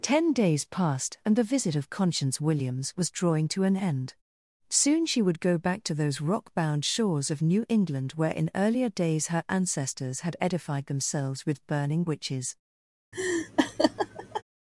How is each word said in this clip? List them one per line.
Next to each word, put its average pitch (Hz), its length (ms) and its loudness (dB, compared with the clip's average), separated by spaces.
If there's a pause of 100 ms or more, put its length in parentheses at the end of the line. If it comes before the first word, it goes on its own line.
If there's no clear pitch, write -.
Ten 311 320 2
days 170 320 2
passed 151 580 -2
and 208 120 4
the 240 80 2
visit 208 320 0
of 147 160 -2
Conscience 156 500 0
Williams 135 560 -2
was 175 140 -2
drawing 156 380 2
to 190 140 0
an 190 140 2
end. 151 400 -2 (540)
Soon 320 360 2
she 262 160 0
would 180 200 2
go 175 160 2
back 180 280 -2
to 165 100 -2
those 147 260 0
rock 170 340 -2
bound 151 300 0
shores 170 440 0
of 147 120 -2
New 175 260 2
England 151 460 0
where 160 200 0
in 160 220 0
earlier 226 340 2
days 160 380 0
her 165 220 -2
ancestors 139 720 -2
had 170 180 -4
edified 160 460 -2
themselves 135 600 -4
with 151 220 -2
burning 151 380 0
witches. 139 500 -4 (2250)